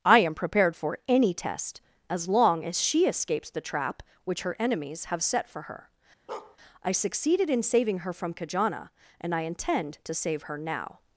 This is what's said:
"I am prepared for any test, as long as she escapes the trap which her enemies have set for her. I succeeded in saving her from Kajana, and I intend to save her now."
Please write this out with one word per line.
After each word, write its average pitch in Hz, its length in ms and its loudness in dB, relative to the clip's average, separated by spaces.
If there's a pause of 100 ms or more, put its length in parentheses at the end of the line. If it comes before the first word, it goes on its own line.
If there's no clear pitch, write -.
"I 220 160 8
am 165 160 4
prepared 175 400 2
for - 220 -4 (100)
any 254 260 4
test, - 480 -8 (280)
as 170 180 -4
long 185 380 4
as 170 160 -4
she 330 240 2
escapes - 440 -2
the 156 120 -6
trap 143 420 -6 (200)
which 180 180 -4
her 180 180 -4
enemies 165 460 -2
have 170 180 -4
set - 260 -2
for 151 140 -12
her. - 260 -14 (960)
I 185 80 0
succeeded 302 580 0
in 240 140 2
saving 214 360 2
her 175 140 -6
from 170 200 -6
Kajana, 185 560 -2 (300)
and 170 140 -4
I 165 80 -2
intend 170 600 -2
to 165 100 -8
save 160 300 -4
her 147 140 -8
now." 151 420 -8 (180)